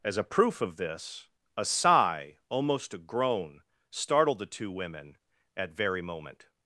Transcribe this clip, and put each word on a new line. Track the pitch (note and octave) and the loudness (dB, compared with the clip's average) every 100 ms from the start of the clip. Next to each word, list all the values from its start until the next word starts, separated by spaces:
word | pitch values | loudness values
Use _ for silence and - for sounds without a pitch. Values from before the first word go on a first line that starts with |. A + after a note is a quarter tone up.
As | G#2 G2+ | -2 -2
a | |
proof | - - A#3 - | 0 4 4 2
of | G#2 E2 | -6 -4
this, | E2+ D#2+ - - - _ _ | -6 -6 -12 -16 -18 _ _
a | - | -6
sigh | G#2+ - F3 D#3+ F#2+ D#2+ C#2+ _ _ | -2 2 6 6 6 0 -10 _ _
almost | B2+ C#3+ C#3 - | -2 0 0 -4
a | F#2 | -14
groan | E2 A2+ C3 A2 D#2+ D2 _ _ _ | -6 -2 0 0 -4 -12 _ _ _
startled | - - D3 D#3 G#2+ | -10 2 4 4 2
the | G2+ | -6
two | - G#2+ | -8 -6
women | F#2 F2 D#2 D2 C#2+ _ _ _ | -4 -6 -8 -16 -20 _ _ _
at | - F#2 | -8 -8
very | E2 G#2 F#2 | -2 0 0
moment. | F2 E2 D2 - - _ | -4 -8 -12 -18 -20 _